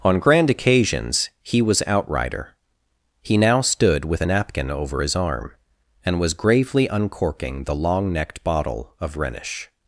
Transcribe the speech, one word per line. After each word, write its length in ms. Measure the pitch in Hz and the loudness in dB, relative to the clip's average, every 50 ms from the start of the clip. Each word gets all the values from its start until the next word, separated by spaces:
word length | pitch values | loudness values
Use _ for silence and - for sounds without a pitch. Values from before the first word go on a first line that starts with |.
| - | 4
On 160 | 95 92 92 | 2 2 4
grand 300 | - 143 151 170 165 143 | 4 4 6 6 4 2
occasions 800 | 117 - - 123 127 127 110 - - 64 57 58 - - - - _ _ _ | 0 2 2 4 4 4 4 2 -2 -4 -4 -4 -4 -4 -4 -6 _ _ _
he 180 | - - 120 | 0 0 2
was 220 | 117 107 101 - - | 2 4 2 0 0
outrider. 680 | - 101 101 - - 76 62 62 64 - 50 - - _ _ _ _ _ _ _ _ _ _ _ _ _ _ | 0 0 -2 0 -2 -2 -2 -2 -4 -6 -8 -10 -12 _ _ _ _ _ _ _ _ _ _ _ _ _ _
He 160 | _ - 110 | _ 0 2
now 240 | 104 107 110 120 131 | 4 4 4 4 2
stood 420 | 127 - - _ 123 95 76 71 76 | 2 0 0 _ 4 4 4 2 0
with 200 | 80 82 80 | -2 -2 -2
a 60 | 80 | 0
napkin 460 | 87 92 101 104 - - - 69 65 | 0 0 0 -2 -4 -6 -6 -4 -4
over 320 | 71 71 76 69 71 69 | -4 -6 -6 -4 -4 -4
his 140 | 71 71 - | -2 -2 -2
arm, 380 | 90 92 85 67 58 - - _ _ _ _ _ _ _ _ _ _ _ | -2 -2 -2 -4 -4 -8 -12 _ _ _ _ _ _ _ _ _ _ _
and 140 | 92 90 85 | -2 0 0
was 160 | 87 82 80 | 0 -2 -2
gravely 540 | - - 107 117 127 131 - - 139 131 - | 0 2 4 4 4 2 2 0 0 0 2
uncorking 760 | 104 104 104 98 - - 95 78 73 - - 64 65 69 67 | 0 -2 -2 -2 -2 -2 -4 -4 -2 -4 -8 -8 -6 -6 -6
the 100 | 73 73 | -4 -2
long 380 | 73 80 85 90 95 101 95 | -2 0 0 0 0 0 0
necked 300 | 85 78 76 - - - | -2 -2 -4 -6 -8 -8
bottle 500 | _ 85 82 78 76 67 57 57 57 - _ _ | _ -2 -2 0 -2 -2 -6 -8 -10 -14 _ _
of 160 | - - 76 | -8 -6 -4
Rhenish. 540 | 76 76 65 57 50 - - - - - _ _ _ _ | -4 -4 -4 -4 -8 -12 -10 -12 -12 -14 _ _ _ _